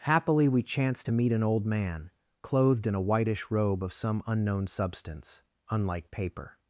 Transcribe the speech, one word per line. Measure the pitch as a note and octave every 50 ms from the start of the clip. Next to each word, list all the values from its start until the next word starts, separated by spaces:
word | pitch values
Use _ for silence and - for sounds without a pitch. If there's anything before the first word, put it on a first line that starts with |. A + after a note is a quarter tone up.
| -
Happily | D3 D#3 E3 - E3 D#3 D3+ D3
we | C#3 B2+ B2 A#2
chanced | - - C#3 C3 C3 B2 - -
to | -
meet | A2+ A#2 A#2+ B2
an | A#2 A2
old | A2 G#2+ A2 A2 G2+
man, | A2 G#2+ G#2+ G2+ F2+ E2 D#2+ D#2+ F2 _ _ _ _ _ _
clothed | - - C#3+ C3 C3 C3 C3+ A2+ G#2+
in | A2+ G2+
a | F#2+
whitish | F#2 G2 G#2+ A2 A2+ A2 G#2+ - - -
robe | A2 G#2+ G#2+ G2+ G2 F#2
of | F#2+ F#2 -
some | - - A2+ G#2+ G#2+ -
unknown | - A2+ A2 G#2+ G2+ G2+ G2 G2
substance, | F#2 - - G2+ F#2 F2 - - E2+ D#2 D#2 - - - - _ _ _ _ _ -
unlike | A2 G#2+ G2+ F#2 F2 F2 D#2+ _
paper. | - - G2 F2 _ - D2 - - _ _